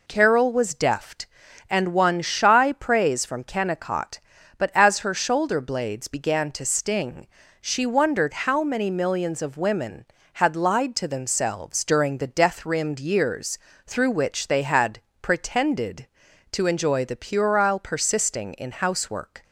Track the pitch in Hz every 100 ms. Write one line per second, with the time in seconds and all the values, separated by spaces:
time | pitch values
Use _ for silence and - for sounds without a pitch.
0 | - 214 214 233 247 233 214 - 139 107
1 | - - - _ - - _ 190 185 175
2 | 180 175 165 - 208 226 269 277 - 233
3 | 175 123 - 123 - 196 190 160 - 87
4 | - - _ _ - _ 190 - 202 196
5 | 208 190 - 285 311 165 127 131 117 107
6 | - 143 147 156 151 - 135 - - 208
7 | 131 - - _ _ _ - - 247 247
8 | 311 294 147 - - 277 302 247 202 180
9 | 180 185 175 160 151 143 190 202 113 -
10 | - _ _ - 175 160 180 214 269 226
11 | 165 135 127 - 120 104 - - - 151
12 | 143 139 139 165 170 - 160 160 156 139
13 | 143 196 135 92 - - _ _ - -
14 | 262 196 131 - - 139 139 143 117 110
15 | _ _ - 175 - 240 302 220 107 90
16 | - _ _ _ _ - 180 170 165 135
17 | 127 123 - 202 208 208 196 196 - 156
18 | - 220 - 123 101 - 127 - 185 185
19 | - 104 - - _